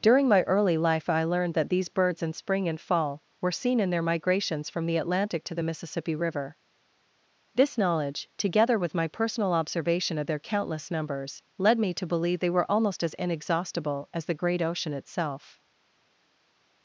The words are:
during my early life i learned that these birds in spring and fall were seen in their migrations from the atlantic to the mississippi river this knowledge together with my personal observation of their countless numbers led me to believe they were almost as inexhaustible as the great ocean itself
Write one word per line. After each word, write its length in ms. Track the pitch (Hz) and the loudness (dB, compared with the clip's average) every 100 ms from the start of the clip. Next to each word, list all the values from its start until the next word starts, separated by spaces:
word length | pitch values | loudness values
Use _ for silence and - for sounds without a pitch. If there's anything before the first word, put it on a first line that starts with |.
during 260 | 214 262 269 | 6 6 6
my 140 | 196 | 4
early 360 | - 196 202 160 | 4 2 4 2
life 300 | 165 160 - | 2 0 0
i 140 | 160 | 0
learned 300 | 165 175 175 | 2 0 0
that 160 | 165 156 | 0 0
these 180 | 180 180 | 0 0
birds 360 | - 180 - | 0 0 0
in 100 | 165 | -4
spring 340 | - - 196 180 | -6 -2 -2 0
and 140 | 160 | -4
fall 420 | - 170 151 143 _ _ | 0 0 0 -6 _ _
were 120 | 180 | -4
seen 280 | - 247 247 | -2 0 2
in 120 | 185 | 2
their 100 | 175 | 0
migrations 680 | 165 170 185 190 - 151 151 | 0 0 0 0 0 -4 -4
from 200 | 175 165 | -4 0
the 100 | 165 | 0
atlantic 480 | 156 180 208 160 | 0 -2 -2 -4
to 100 | - | -4
the 60 | 165 | -4
mississippi 560 | 160 160 160 175 160 156 | -4 -4 -6 -6 -4 -2
river 400 | 170 151 139 - _ _ _ _ _ _ _ _ _ | -2 -2 -8 -12 _ _ _ _ _ _ _ _ _
this 220 | - 269 - | 2 2 2
knowledge 540 | 185 165 143 143 - - | 2 2 0 -6 -14 -4
together 400 | 190 208 226 226 | 0 4 4 2
with 160 | 175 | 0
my 140 | 170 165 | 0 -2
personal 440 | - 226 - 196 | -2 -4 0 0
observation 640 | 170 160 175 160 175 - 160 | 2 0 -2 0 0 0 -2
of 100 | 147 | -2
their 120 | 151 | -4
countless 520 | - 208 202 156 - | -2 -4 -2 -6 -4
numbers 520 | 160 151 139 135 - _ - | -4 -2 -6 -6 -12 _ 0
led 200 | 196 233 | 2 4
me 140 | 202 | 0
to 140 | 170 170 | -2 -2
believe 340 | 170 170 175 | 0 0 0
they 80 | 175 | 2
were 220 | 180 - | 2 2
almost 320 | 208 220 - | 2 2 0
as 80 | 165 | -4
inexhaustible 960 | - 180 165 - 170 185 170 151 139 143 | -2 -4 -4 -2 -2 -2 -4 -4 -6 -6
as 100 | 170 | -8
the 100 | 156 | -4
great 280 | 156 175 180 | -2 0 0
ocean 320 | 165 170 156 | -2 -4 -6
itself 680 | 143 - - 156 139 - - _ _ _ _ _ _ _ _ _ _ _ _ | -6 -6 -4 -4 -6 -14 -20 _ _ _ _ _ _ _ _ _ _ _ _